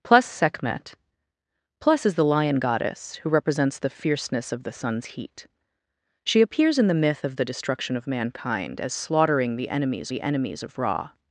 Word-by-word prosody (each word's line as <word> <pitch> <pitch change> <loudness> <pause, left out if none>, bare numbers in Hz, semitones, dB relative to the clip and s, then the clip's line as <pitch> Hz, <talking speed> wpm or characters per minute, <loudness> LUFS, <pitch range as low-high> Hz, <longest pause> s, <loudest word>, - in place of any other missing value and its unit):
Plus 240 +1 +8
Sekhmet - - -2 0.8
plus 305 -4 +3
is 210 - +4
the 165 -2 +3
lion 150 -2 +3
goddess, 120 -3 -2
who 160 - -2
represents 150 -3 +2
the 135 - -1
fierceness 140 -4 -3
of 120 - -5
the - - -8
sun's 115 -2 -6
heat. - - -12 0.8
She 225 - +5
appears 310 +7 +4
in 245 - +6
the 185 - +4
myth 150 -3 +1
of 135 -2 -4
the 130 - +1
destruction 130 0 -3
of 120 - -10
mankind 125 -3 -4
as - - -4
slaughtering 150 -7 +2
the 125 - -5
enemies 140 -3 -2
the 130 - -5
enemies 140 -3 -2
of - - -12
Ra. - - -2
145 Hz, 175 wpm, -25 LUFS, 130-160 Hz, 0.8 s, Plus